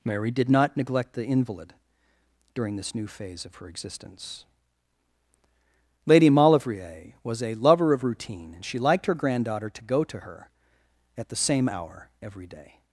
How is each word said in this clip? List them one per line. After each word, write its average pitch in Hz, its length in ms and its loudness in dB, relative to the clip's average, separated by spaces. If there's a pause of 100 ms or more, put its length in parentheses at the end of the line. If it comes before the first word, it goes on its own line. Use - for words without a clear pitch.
Mary 107 280 -4
did 123 180 0
not 135 260 4
neglect 127 380 -4
the 117 120 -8
invalid 120 480 -2 (800)
during 107 220 -4
this 98 200 -10
new 107 120 -6
phase 92 380 -14
of 92 100 -20
her - 120 -18
existence. - 800 -16 (1600)
Lady 160 240 8
Maulevrier 117 840 2 (100)
was 117 200 -6
a 113 120 -4
lover 156 380 4
of 131 100 -2
routine, 98 520 -6
and 90 100 -18
she - 140 -8
liked 151 260 0
her 190 80 0
granddaughter 117 560 -4
to - 140 -16
go 127 200 0
to 113 160 -10
her 90 300 -18 (680)
at 117 120 -12
the 120 60 -12
same 131 340 2
hour 87 420 -10 (140)
every 98 240 -14
day. 76 320 -20 (140)